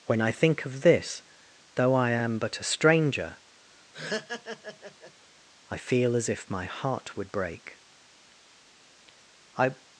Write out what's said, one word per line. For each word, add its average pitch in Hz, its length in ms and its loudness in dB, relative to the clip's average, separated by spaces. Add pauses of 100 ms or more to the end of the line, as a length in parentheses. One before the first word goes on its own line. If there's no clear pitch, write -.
When 113 160 2
I 113 100 2
think 160 340 2
of 135 160 -10
this, 139 400 4 (540)
though 127 180 2
I 127 160 2
am 117 300 0
but 110 200 -4
a - 40 -10
stranger, 147 760 2 (2250)
I - 80 -8
feel 123 400 0
as 117 120 -2
if - 220 -6
my 92 160 -6
heart - 500 -6
would 95 160 -10
break. 90 480 -8 (1800)
I 135 180 2 (240)